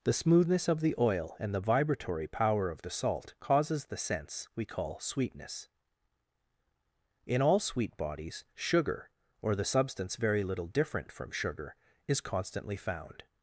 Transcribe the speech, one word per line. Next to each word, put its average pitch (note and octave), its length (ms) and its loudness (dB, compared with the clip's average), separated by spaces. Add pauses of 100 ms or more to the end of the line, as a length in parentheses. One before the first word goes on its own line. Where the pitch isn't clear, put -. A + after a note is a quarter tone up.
The B2 100 4
smoothness E3+ 540 6
of D#3 140 2
the D#3 160 2
oil G2 420 2
and G#2 140 -2
the G2 60 2
vibratory A2 680 0
power G#2+ 420 2
of D#2 120 -8
the F2+ 80 -10
salt - 500 -4
causes D3+ 460 2
the - 120 -8
sense - 580 -6
we A2+ 100 -4
call D2+ 340 -6
sweetness. - 680 -6 (1600)
In B2+ 140 2
all E3 180 6
sweet - 380 -2
bodies, D2+ 460 -6 (120)
sugar, - 540 0 (320)
or G#2+ 140 2
the G2 100 0
substance C3 500 0
very G#2 300 2
little F#2 220 -2
different G2+ 440 -2
from - 200 -12
sugar, D2+ 440 -6 (320)
is C#3+ 140 0
constantly - 560 -4
found. - 480 -8 (180)